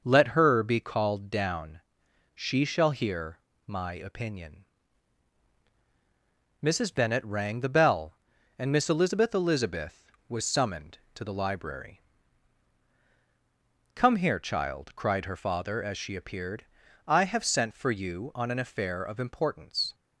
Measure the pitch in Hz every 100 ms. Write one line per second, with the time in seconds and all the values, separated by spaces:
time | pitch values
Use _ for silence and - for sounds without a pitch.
0 | 127 135 143 156 160 117 107 117 - 113
1 | 107 104 101 104 98 85 80 85 _ _
2 | _ _ _ - - 131 143 - 156 135
3 | 113 87 80 90 _ _ - 98 90 90
4 | 98 - 113 98 80 80 98 _ _ _
5 | _ _ _ _ _ _ _ _ _ _
6 | _ _ _ _ _ _ 147 165 - -
7 | 117 123 107 101 104 113 131 156 156 90
8 | 78 _ _ _ _ - 131 147 - 160
9 | 180 202 226 202 175 147 110 85 76 -
10 | _ _ _ 117 - 147 123 82 78 -
11 | _ - 104 98 98 95 78 67 65 101
12 | _ _ _ _ _ _ _ _ _ _
13 | _ _ _ _ _ _ _ _ _ -
14 | 247 220 175 98 - 87 69 69 73 -
15 | 110 98 95 92 101 87 92 110 101 98
16 | - 92 - 92 90 107 _ _ _ _
17 | - 160 190 226 - - 110 - 131 101
18 | 95 87 123 - 120 123 123 - 92 90
19 | 98 113 127 - 151 - 73 - - -
20 | _ _